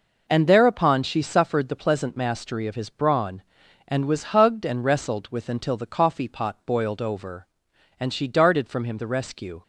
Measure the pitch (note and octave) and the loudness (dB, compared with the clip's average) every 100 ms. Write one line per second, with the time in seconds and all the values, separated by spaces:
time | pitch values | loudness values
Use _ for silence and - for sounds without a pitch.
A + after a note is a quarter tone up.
0 | _ _ _ D#3+ D#3 G3+ A#3+ - E3 C3 | _ _ _ 2 6 8 6 4 2 2
1 | C3 D#3+ D3 F3 E3 D3+ C3 - E3 D3+ | 0 -4 0 0 2 0 -2 -4 0 0
2 | B2+ B2+ B2 A#2 - A2+ A2 A#2 G#2 _ | -2 -4 -4 -4 -6 -6 -4 -6 -10 _
3 | D3+ C#3 G2+ F#2 _ _ _ _ _ C#3 | 0 0 -2 -10 _ _ _ _ _ -2
4 | C#3 D3+ - G#3+ A3 A3+ D#3+ B2 B2+ C#3+ | 0 -2 0 4 4 2 -4 -2 0 0
5 | - G#2+ - A#2 - A#2+ - A#2 A#2 - | -2 -6 -6 -8 -6 -6 -4 -6 -6 0
6 | E3 - B2 - G#2+ - - A#2+ A2 G#2 | 0 0 -10 -4 -6 -6 -2 -2 0 -4
7 | A2+ G2+ F#2+ F2+ _ _ _ _ _ _ | -6 -6 -10 -14 _ _ _ _ _ _
8 | C3 - C3+ D#3+ E3 D#3+ A#2+ B2+ A#2+ A2 | -6 -4 -2 4 4 4 -2 -6 -6 -6
9 | A2+ B2+ B2+ - F#2+ E2+ | -4 -6 -6 -12 -12 -12